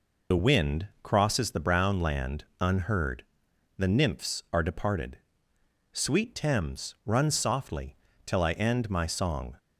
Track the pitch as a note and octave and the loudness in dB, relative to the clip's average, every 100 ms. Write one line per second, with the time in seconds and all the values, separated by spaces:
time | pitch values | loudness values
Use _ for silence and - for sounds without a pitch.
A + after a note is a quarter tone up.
0 | _ _ _ F2+ G#2 C3+ D2 D2+ G2 _ | _ _ _ 2 6 4 4 0 -4 _
1 | - G#2+ G#2 - A#2 - D#2+ F2 G2 G2 | 0 4 4 0 -2 -2 2 2 2 2
2 | D#2+ C#2+ C2 D2 - _ F2+ F#2 F2 G2+ | 0 -2 -4 -6 -10 _ 0 0 0 0
3 | D2 A#1+ _ _ _ _ _ - F#2 A2 | -2 -4 _ _ _ _ _ -2 2 4
4 | C#3+ - - - _ E2+ E2 - G#2 G2 | 2 -2 -8 -10 _ 0 0 -2 -4 -2
5 | B1+ - _ _ _ _ _ _ _ - | -6 -10 _ _ _ _ _ _ _ -6
6 | - D#3 A#3 - D3+ B2+ D2+ C2 - - | 0 0 -2 -4 0 0 -2 -8 -12 -12
7 | - A#2 D3+ D3 A#2 C3 - D2+ C2 _ | 0 2 2 0 -2 -2 -4 -8 -8 _
8 | _ _ - G2 E2 E2+ G#2+ B2 A2 F2+ | _ _ -4 0 0 0 0 0 -2 -2
9 | E2 - F#2 D2 B1+ C2 _ | -2 -2 -2 -2 -8 -14 _